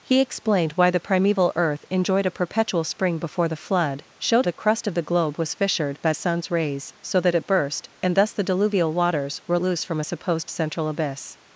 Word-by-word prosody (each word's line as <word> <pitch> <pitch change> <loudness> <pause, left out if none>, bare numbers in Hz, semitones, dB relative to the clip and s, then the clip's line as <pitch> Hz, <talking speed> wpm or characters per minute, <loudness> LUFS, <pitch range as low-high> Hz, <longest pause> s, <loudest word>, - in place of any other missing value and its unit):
He 260 0 +4
explained 210 -10 +1
why 180 +3 +5
the 180 0 +1
primeval 190 +1 +2
earth 160 -4 0
enjoyed 190 +1 +2
a 185 - +1
perpetual 180 0 -1
spring 170 0 -1
before 170 +1 -1
the 160 - -4
flood, 155 -4 -1
showed 240 +3 +3
the 175 - -1
crust 220 +4 0
of 205 - -2
the 170 - 0
globe 160 -2 0
was 165 -2 -2
fissured 155 -8 -1
by 160 - +3
"sun's 170 +2 -2
rays," 150 -5 -2
so 185 - +1
that 175 -1 +2
it 165 - +1
burst, 150 -7 0
and 180 -1 +1
thus 200 +2 +4
the 205 - -2
diluvial 185 -3 +1
waters 160 -5 0
were 175 0 +2
loose 180 -2 0
from 160 -3 -3
a - - -1
supposed 165 +1 -3
central 155 -1 -3
abyss. 145 -3 -5
175 Hz, 210 wpm, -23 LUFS, 160-190 Hz, -, why